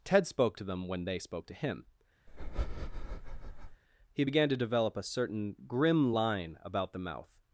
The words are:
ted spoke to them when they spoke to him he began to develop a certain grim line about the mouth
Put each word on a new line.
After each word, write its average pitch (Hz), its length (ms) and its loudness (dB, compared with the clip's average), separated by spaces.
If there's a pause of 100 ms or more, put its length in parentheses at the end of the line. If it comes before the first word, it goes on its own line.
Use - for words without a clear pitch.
ted 190 220 6
spoke 117 320 2
to - 60 -8
them 92 240 -4
when 90 180 -2
they 92 140 0
spoke 87 280 -6
to - 60 -12
him 98 320 -4 (2250)
he 143 120 0
began 147 260 4
to 131 80 2
develop 117 380 2
a 101 80 -4
certain 104 520 -2 (100)
grim 139 480 4
line 104 520 0
about 95 280 -2
the 95 60 -8
mouth 85 420 -8 (140)